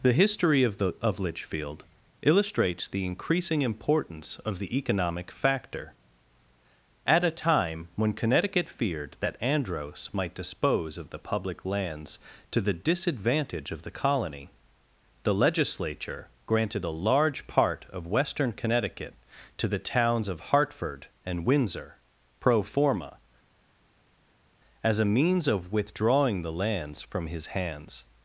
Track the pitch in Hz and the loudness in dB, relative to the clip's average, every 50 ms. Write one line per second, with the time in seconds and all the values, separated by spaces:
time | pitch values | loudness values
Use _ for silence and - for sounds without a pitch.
0 | - 127 120 139 196 208 - - - 160 147 135 127 117 101 - 101 92 - - | 6 6 6 6 4 4 4 2 2 4 6 4 4 2 2 0 0 0 0 0
1 | - 110 92 98 95 87 80 - - - 82 78 73 73 73 78 - - _ _ | 0 0 0 2 -2 -2 -2 -6 -8 -6 -6 -4 -4 -6 -8 -10 -14 -20 _ _
2 | _ _ _ _ - 147 165 196 202 - - - 104 90 87 - - - - 98 | _ _ _ _ 2 4 4 4 2 2 0 2 2 2 0 -2 -6 -4 -2 -2
3 | 95 90 90 - - - 165 180 175 - 165 151 139 120 107 - - - 151 156 | -2 -2 -4 -6 -2 0 0 0 0 0 0 0 0 0 -2 -2 0 0 2 2
4 | - - 80 80 78 - - - - 110 98 87 101 87 - 139 135 - 110 98 | 0 -4 -10 -10 -8 -8 -10 -6 -4 -4 -4 -4 -4 -2 -2 -2 0 0 0 2
5 | 90 87 85 85 90 - - - - 135 135 131 - - - 78 - - - _ | 2 0 -2 -4 -6 -8 -10 0 0 0 0 0 -6 -8 -10 -10 -10 -10 -16 _
6 | _ _ _ _ _ _ _ _ _ _ _ _ _ _ _ _ _ _ _ _ | _ _ _ _ _ _ _ _ _ _ _ _ _ _ _ _ _ _ _ _
7 | _ - 147 170 175 170 160 - - 170 160 123 92 82 80 80 85 - - - | _ 2 2 4 4 0 -2 0 2 2 4 4 2 0 -2 -6 -8 -8 -2 0
8 | 110 107 104 - - 113 123 156 190 196 - 180 170 - - - 123 98 82 76 | 0 0 0 0 2 2 4 2 2 2 -2 -2 -4 -4 -4 -2 -2 -2 0 -2
9 | 73 71 - - - 87 80 - 113 127 147 151 123 98 87 76 73 73 - - | -6 -8 -8 -6 -6 -6 -4 -4 -2 0 0 0 0 -2 -4 -4 -6 -8 -8 -10
10 | - - - 98 92 85 - - 90 - - _ - 143 127 98 82 80 76 - | -10 -4 -4 -4 -4 -4 -6 -6 -6 -6 -4 _ 2 2 2 2 0 -4 -8 -10
11 | 78 - - 82 - - 107 104 95 95 87 - - 95 98 101 95 85 78 76 | -10 -10 -12 -12 -6 -4 -4 -2 -2 -4 -6 -6 -4 -2 -2 -2 -2 -4 -6 -8
12 | 78 - - - - - - - - _ - 120 95 104 90 85 - 156 180 175 | -10 -12 -14 -16 -18 -20 -20 -20 -16 _ -2 0 0 0 -2 0 0 -2 -2 0
13 | - 180 147 107 95 113 135 156 143 - - 80 71 - 82 76 - 85 - - | -2 -4 -4 0 0 0 0 0 -2 -4 -6 -8 -6 -6 -8 -8 -8 -12 -8 0
14 | - 139 143 131 101 80 71 69 71 - _ _ _ _ _ _ _ _ _ _ | 0 2 2 2 0 -2 -6 -8 -14 -16 _ _ _ _ _ _ _ _ _ _
15 | _ _ _ _ _ 110 98 98 120 160 165 165 143 - - - 90 78 73 - | _ _ _ _ _ 2 4 4 4 4 4 2 0 0 0 -4 -4 -4 -4 -6
16 | - - 71 71 - - _ _ _ - 113 110 110 107 - 101 85 85 80 80 | -8 -8 -8 -10 -12 -18 _ _ _ 0 2 2 2 0 -2 -2 -2 -2 -4 0
17 | 87 107 127 143 156 156 135 - - - - 139 120 92 82 - - - - 95 | 2 2 4 4 4 2 -2 -6 -12 0 2 2 4 4 0 -6 -10 -12 -10 -10
18 | 82 85 98 123 147 - - - 143 120 113 - - 110 117 120 107 92 - - | -6 -2 0 0 0 -2 -2 -2 -2 -2 -2 -2 -2 0 2 2 0 -2 -6 -8
19 | - - - - _ _ - - - - _ - - 98 101 92 - - - 123 | -12 -12 -12 -18 _ _ -20 -20 -20 -18 _ -4 -2 0 -2 -2 -4 -2 0 2
20 | 117 117 120 117 107 98 90 80 - - - 143 147 - - - 87 78 71 69 | 2 2 2 0 -2 -4 -6 -6 -2 2 2 2 2 2 -4 -6 -6 -6 -6 -10
21 | - - _ _ _ 92 90 87 85 110 139 147 127 98 - 80 71 71 - _ | -14 -20 _ _ _ -4 -4 0 2 2 4 4 2 0 -2 -6 -8 -12 -18 _
22 | _ _ _ _ _ _ _ _ - 127 120 110 95 - - 139 147 143 120 92 | _ _ _ _ _ _ _ _ 2 4 4 4 0 0 0 2 2 2 0 -2
23 | 73 69 - - _ _ _ _ _ _ _ _ _ _ _ _ _ _ _ _ | -4 -10 -14 -20 _ _ _ _ _ _ _ _ _ _ _ _ _ _ _ _
24 | _ _ _ _ _ _ _ _ _ _ _ _ _ _ _ _ - 110 107 104 | _ _ _ _ _ _ _ _ _ _ _ _ _ _ _ _ 0 2 4 4
25 | 107 101 104 123 151 175 185 185 147 135 110 95 87 90 104 107 101 - - - | 4 4 4 4 4 4 2 2 2 2 0 0 -2 -2 -2 -2 -2 -2 -4 0
26 | 107 113 131 143 143 127 104 92 82 82 80 85 98 110 107 90 76 73 76 - | 2 4 4 4 4 2 0 0 -2 -4 -2 0 0 0 0 -2 -4 -6 -8 -12
27 | - - - 95 85 80 80 82 78 - - 95 92 85 76 73 78 80 - - | -12 -6 -6 -4 -4 -4 -6 -6 -8 -4 -4 -4 -4 -4 -6 -8 -12 -14 -16 -16
28 | - _ _ _ | -18 _ _ _